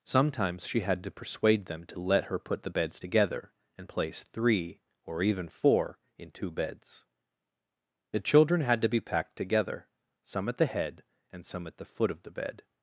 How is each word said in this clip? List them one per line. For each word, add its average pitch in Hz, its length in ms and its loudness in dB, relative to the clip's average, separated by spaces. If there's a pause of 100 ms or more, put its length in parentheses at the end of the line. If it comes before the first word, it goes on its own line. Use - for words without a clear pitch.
Sometimes 113 600 0
she - 140 -2
had 92 240 0
to 92 80 -6
persuade 110 540 0
them 82 200 -8
to - 140 -12
let 92 260 4
her 92 140 -4
put - 240 -4
the 92 60 -4
beds 85 340 -2
together 90 540 0 (260)
and 92 100 -14
place 80 360 -4
three 107 560 0 (240)
or 82 180 -4
even 95 260 0
four 90 500 2 (200)
in 82 120 -16
two 92 200 -6
beds. - 540 -8 (1080)
The 107 80 -2
children 156 420 6
had 120 200 2
to 113 60 2
be 113 120 2
packed - 360 -4
together, 98 520 -2 (360)
some 101 240 -4
at 120 100 -6
the 160 80 4
head 85 380 -4 (280)
and 90 140 -14
some 87 200 -8
at 82 120 -14
the 87 80 -12
foot 107 240 -2
of 82 140 -8
the 85 60 -16
bed. - 340 -8 (180)